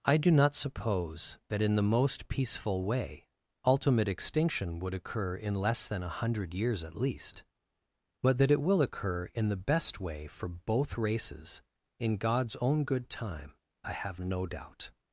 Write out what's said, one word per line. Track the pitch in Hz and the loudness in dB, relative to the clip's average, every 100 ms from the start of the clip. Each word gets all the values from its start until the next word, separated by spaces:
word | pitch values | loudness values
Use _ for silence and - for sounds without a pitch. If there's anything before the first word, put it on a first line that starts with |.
I | - 156 | 4 4
do | 175 | 6
not | 151 143 | 6 6
suppose | - 135 - 113 95 82 80 - - _ | 2 -4 -4 0 0 -2 -6 -8 -10 _
that | 104 | 0
in | 107 | 4
the | 104 | 4
most | 101 113 135 - - | 4 4 2 -2 -6
peaceful | - 123 - 107 92 | -2 0 -2 -2 -2
way | 92 127 80 76 _ _ _ _ | 0 -2 -4 -10 _ _ _ _
ultimate | - 135 143 120 104 | 2 4 4 4 4
extinction | - - 156 165 - 90 82 | 0 -2 0 0 0 -4 -4
would | 92 | -4
occur | 92 - 113 92 | -6 -4 -4 -4
in | 90 107 | -4 -2
less | 101 101 117 - | 0 0 0 -2
than | 98 | -4
a | 87 | -4
hundred | - 117 110 87 | -2 -2 -2 -2
years | 87 120 98 | -2 -2 -2
at | 80 | -6
least; | 80 131 - - - - _ _ _ _ _ _ _ | -4 -4 -2 -8 -8 -16 _ _ _ _ _ _ _
but | 127 127 | 2 4
that | 135 | 4
it | 143 | 4
will | 147 196 | 4 2
occur | 143 - 98 87 90 | 2 -2 -4 -2 -4
in | - 107 | 0 0
the | |
best | 98 95 160 - - | 0 0 0 0 -4
way | 90 76 | -6 -6
for | 76 - 90 | -10 -8 -8
both | 87 - 113 143 - | -6 -2 0 0 0
races, | 107 110 - - - - _ _ _ _ | 0 0 -2 -4 -10 -12 _ _ _ _
in | 113 104 | -2 0
God's | 113 123 123 - | 2 0 0 0
own | 123 151 | 0 2
good | 143 131 123 | 0 -2 -2
time, | - 110 76 73 _ _ _ | -6 -6 -6 -12 _ _ _
I | - | -8
have | - 98 90 | -6 -6 -4
no | 92 92 92 | -2 -2 -2
doubt. | 85 - - - _ _ | -6 -10 -14 -16 _ _